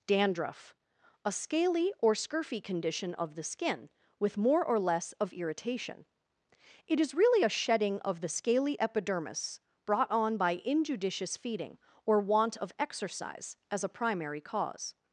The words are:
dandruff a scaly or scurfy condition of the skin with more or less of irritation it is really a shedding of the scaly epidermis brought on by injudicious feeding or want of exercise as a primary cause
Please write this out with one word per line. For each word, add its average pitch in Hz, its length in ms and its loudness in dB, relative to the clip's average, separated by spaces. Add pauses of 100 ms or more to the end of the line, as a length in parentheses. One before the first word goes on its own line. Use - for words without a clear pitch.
dandruff 196 680 0 (480)
a 208 80 0
scaly 339 680 0
or 220 140 6
scurfy 254 500 -4
condition 170 520 -2
of 160 200 -6
the 160 80 -8
skin 180 460 -6 (300)
with 202 180 0
more 262 260 4
or 226 160 2
less 180 340 0
of 190 200 -4
irritation 175 720 -6 (840)
it 311 120 2
is 302 140 2
really 415 320 6
a 220 60 4
shedding 202 520 2
of 175 200 -2
the 170 80 -4
scaly 269 520 0
epidermis 180 800 -2 (260)
brought 208 260 2
on 220 260 2
by 180 280 2
injudicious 254 680 -2
feeding 170 420 -8 (280)
or 214 160 4
want 214 360 2
of 190 220 -8
exercise - 800 -8 (140)
as 202 120 -2
a 196 60 -4
primary 160 520 -4
cause - 540 -6 (180)